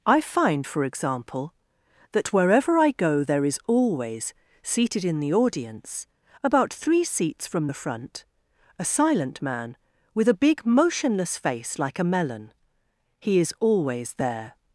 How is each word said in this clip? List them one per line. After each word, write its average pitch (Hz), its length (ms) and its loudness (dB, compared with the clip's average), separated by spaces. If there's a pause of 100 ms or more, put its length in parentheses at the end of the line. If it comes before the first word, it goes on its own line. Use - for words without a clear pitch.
I 254 140 6
find, 190 480 0
for 143 200 -2
example, 131 680 -6 (600)
that - 200 -2
wherever 214 460 4
I 302 140 4
go 147 320 0
there 143 200 0
is 143 220 -2
always 151 680 0 (300)
seated 226 400 -2
in 165 160 0
the 147 140 -2
audience, 135 720 -2 (340)
about 262 320 2
three 339 300 2
seats - 460 -4
from 156 180 -2
the 143 100 -4
front, - 520 -10 (520)
a 180 60 -6
silent 226 580 0
man 123 360 -6 (360)
with 220 140 2
a 226 80 4
big 302 300 2
motionless 233 720 2
face 123 400 -6
like 139 200 -2
a 185 60 0
melon. 139 480 -2 (680)
He 196 200 2
is 165 180 -2
always 139 560 0
there. 113 420 -4 (180)